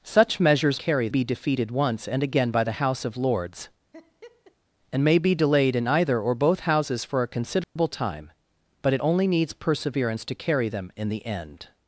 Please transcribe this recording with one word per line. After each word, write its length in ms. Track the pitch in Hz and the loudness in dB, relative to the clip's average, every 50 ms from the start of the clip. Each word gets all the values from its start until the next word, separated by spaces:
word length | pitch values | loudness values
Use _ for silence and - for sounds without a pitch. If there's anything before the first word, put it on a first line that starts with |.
| _ | _
Such 360 | - - 214 226 - - - | 4 4 4 4 4 2 2
measures 420 | 180 151 147 135 156 147 135 | 4 4 4 4 2 0 0
carry 340 | - - - 156 135 117 | 0 -2 0 0 0 0
be 160 | 110 - 135 123 | 0 0 0 0
defeated 480 | 117 123 - - 147 135 123 117 110 | 0 -4 -4 -2 -2 0 0 -2 -2
once 360 | 120 131 143 131 113 110 - | 0 0 0 0 -2 -4 -6
and 140 | - 123 135 | -4 -2 -2
again 300 | 143 135 127 139 127 120 | -2 0 0 0 0 2
by 120 | 110 113 113 | 2 0 0
the 100 | 113 110 | 0 -2
House 300 | - 143 131 131 - - | -2 -2 -2 -2 -2 -4
of 140 | 123 107 | -6 -4
Lords, 520 | 123 127 131 120 95 87 87 90 - - - _ _ _ _ - 320 _ _ _ _ 453 466 _ _ _ - _ _ _ _ _ _ _ _ | -2 0 0 0 0 -2 -6 -10 -14 -18 -18 _ _ _ _ -20 -20 _ _ _ _ -20 -20 _ _ _ -20 _ _ _ _ _ _ _ _
and 120 | - 135 143 | -2 2 4
may 140 | 151 165 175 | 4 4 4
be 160 | 160 185 185 | 4 2 2
delayed 420 | 151 156 143 147 143 139 131 123 | 2 2 4 4 4 4 2 2
in 100 | 123 117 | 0 0
either 340 | 120 139 165 175 147 127 113 | 2 2 2 2 2 0 0
or 140 | 101 120 123 | 0 -2 0
both 260 | 120 143 156 185 - | 2 2 2 2 0
Houses 440 | - 165 156 151 147 - 127 113 - | 0 0 0 0 0 -2 -4 -6 -6
for 180 | - - 131 | -4 -2 -2
a 60 | 123 - | -2 -2
considerable 600 | - 123 120 - - 190 170 _ _ 156 165 156 | -2 -6 -6 -2 -2 -4 -4 _ _ -4 -4 -4
time; 440 | - - 127 101 82 76 78 80 _ _ _ _ _ _ _ _ _ _ | -2 -4 -6 -6 -6 -8 -14 -16 _ _ _ _ _ _ _ _ _ _
but 140 | - 135 135 | 0 0 0
it 80 | 127 | 2
only 260 | 127 156 170 185 190 | 2 0 2 2 2
needs 280 | 190 180 165 165 143 - | 2 2 0 0 -2 -4
perseverance 720 | _ - 165 151 - - 143 120 139 127 113 113 113 - | _ -2 -2 -2 0 -2 -4 -2 0 0 0 -2 -4 -6
to 100 | - 127 | -8 -10
carry 340 | - - - 156 135 117 110 | -6 -2 -2 0 0 0 -2
them 220 | 110 101 92 90 _ | -2 -6 -8 -8 _
in 140 | 107 107 107 | -6 -4 -4
the 160 | 107 107 - | -4 -4 -4
end. 440 | 117 104 90 80 76 71 76 - - _ _ _ | -6 -6 -6 -8 -10 -14 -18 -20 -20 _ _ _